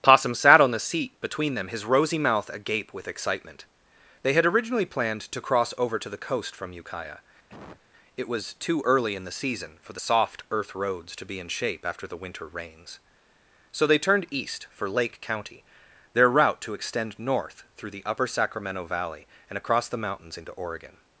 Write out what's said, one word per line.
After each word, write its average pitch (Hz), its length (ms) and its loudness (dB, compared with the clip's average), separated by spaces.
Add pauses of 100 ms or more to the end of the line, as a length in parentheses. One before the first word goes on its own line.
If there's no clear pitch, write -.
Possum 131 300 8
sat 147 260 10
on 135 120 8
the 110 80 -2
seat - 420 -6
between 147 320 -4
them, 98 140 -4
his 104 180 -8
rosy 147 320 4
mouth 120 320 2
agape 107 440 -4
with - 140 -8
excitement. 90 600 -6 (560)
They 139 100 2
had 160 140 6
originally 220 380 2
planned 110 360 -2
to - 200 -8
cross 120 360 2
over 113 220 0
to - 100 -8
the 101 80 -8
coast - 380 -4
from 90 180 -10
Ukiah, 82 460 -10 (960)
it 117 120 -6
was 113 260 -4
too 170 320 0
early 120 300 4
in 92 80 -8
the 90 80 -10
season 82 500 -6
for - 100 -16
the 95 80 -10
soft - 540 0
earth 107 240 -4
roads 92 400 -6
to - 100 -12
be 95 140 -10
in 87 80 -12
shape 101 380 -6
after 87 200 -4
the 90 120 -8
winter 87 280 -10
rains; 82 540 -14 (720)
so - 160 2
they 151 100 6
turned 196 320 2
east, - 400 -8
for 101 200 -4
Lake 117 320 -2
County, 107 420 -8 (480)
their 123 180 6
route 127 300 4
to 110 140 -6
extend 110 440 -6
north 117 460 -2 (140)
through 107 140 -10
the 98 140 -12
upper 110 220 0
Sacramento 101 560 -2
Valley 85 440 -4 (220)
and 101 80 -8
across 117 300 2
the - 80 -4
mountains 95 420 -6
into 82 140 -12
Oregon. 82 460 -10 (240)